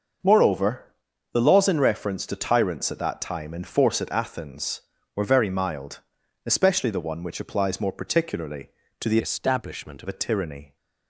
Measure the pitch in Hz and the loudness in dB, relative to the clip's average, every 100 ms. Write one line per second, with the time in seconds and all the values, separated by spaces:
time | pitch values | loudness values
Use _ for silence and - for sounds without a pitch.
0 | _ _ 185 214 120 95 98 127 - _ | _ _ 4 6 6 4 0 0 -14 _
1 | _ _ _ 120 123 190 190 160 127 104 | _ _ _ 2 6 6 4 4 2 2
2 | 104 95 - 98 - 120 98 80 - 76 | -4 -4 -6 -8 2 2 2 -2 -6 -4
3 | 85 - - 87 78 85 92 - 127 - | -4 -4 -8 -6 -6 -8 -2 2 2 2
4 | 92 107 117 - 76 67 - - _ _ | -2 -4 -4 -10 -12 -10 -10 -10 _ _
5 | _ - 104 131 104 95 92 76 71 - | _ -6 2 2 2 -2 -2 -4 -10 -16
6 | _ _ _ _ - - 190 - 120 95 | _ _ _ _ -6 2 2 2 -2 -2
7 | 78 80 87 - 104 101 98 92 101 - | -4 -6 -6 -8 -6 -2 -2 -2 -4 -4
8 | - 170 160 90 78 73 69 _ _ _ | -2 -2 0 -6 -6 -8 -12 _ _ _
9 | 113 110 - - - 127 - - - 69 | 0 0 0 -4 -2 -2 -4 -12 -14 -10
10 | 90 - - 104 82 73 73 _ _ _ | -10 -8 -4 -2 -4 -10 -16 _ _ _